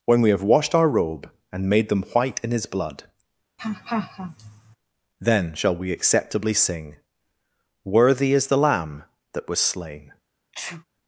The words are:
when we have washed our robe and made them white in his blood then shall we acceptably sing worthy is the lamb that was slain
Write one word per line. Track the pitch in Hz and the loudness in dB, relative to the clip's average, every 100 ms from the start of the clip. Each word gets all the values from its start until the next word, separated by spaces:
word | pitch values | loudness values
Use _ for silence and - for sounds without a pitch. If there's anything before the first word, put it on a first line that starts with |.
when | - 120 | 4 4
we | 110 | 4
have | 101 | 2
washed | 98 123 147 | 4 4 4
our | 170 165 | 2 2
robe | 110 82 80 - _ _ | 2 -2 -4 -12 _ _
and | 98 95 | -4 2
made | 104 107 | 2 2
them | 101 - | -2 0
white | 120 127 - | 0 0 -4
in | 117 | -4
his | 120 | -4
blood | - 95 80 71 - _ _ _ _ _ 220 208 - 226 165 - 180 156 - - _ _ _ _ _ _ | -4 -6 -6 -10 -20 _ _ _ _ _ -10 -10 -6 -6 -6 -12 -14 -14 -20 -20 _ _ _ _ _ _
then | 101 110 85 | 0 0 0
shall | 80 101 | -2 -2
we | 87 92 | -2 -4
acceptably | 87 - 113 - 107 107 | -2 0 0 0 -4 -2
sing | 107 - 85 76 73 _ _ _ _ _ _ _ _ | -2 -2 -4 -10 -18 _ _ _ _ _ _ _ _
worthy | 98 107 123 131 135 | 2 4 6 4 2
is | 139 - | 2 2
the | 139 | 2
lamb | 147 107 78 73 - _ _ | 2 0 -4 -12 -18 _ _
that | - - | -12 -6
was | 85 | -4
slain | - 92 80 73 73 _ _ _ _ - - 165 _ _ | -4 -4 -10 -14 -18 _ _ _ _ -16 -14 -14 _ _